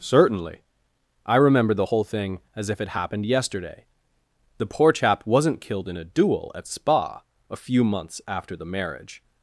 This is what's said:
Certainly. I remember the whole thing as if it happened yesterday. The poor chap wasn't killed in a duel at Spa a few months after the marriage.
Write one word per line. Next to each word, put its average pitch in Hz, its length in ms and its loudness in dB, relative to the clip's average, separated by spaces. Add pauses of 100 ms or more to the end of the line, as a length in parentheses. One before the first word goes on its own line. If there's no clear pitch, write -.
Certainly. 104 600 2 (640)
I 113 80 2
remember 127 400 6
the 98 100 0
whole 107 220 0
thing 98 340 -6 (160)
as 107 140 -6
if 104 100 -4
it 104 80 -4
happened 98 380 -6
yesterday. 107 580 -4 (760)
The 113 80 -4
poor 151 280 4
chap 107 320 0
wasn't 135 340 2
killed 98 300 -8
in 87 80 -8
a 82 80 -12
duel 127 500 0
at - 120 -14
Spa - 540 -2 (280)
a - 80 -10
few 123 260 0
months 98 420 -2
after 95 300 -8
the 82 100 -14
marriage. 87 560 -8 (220)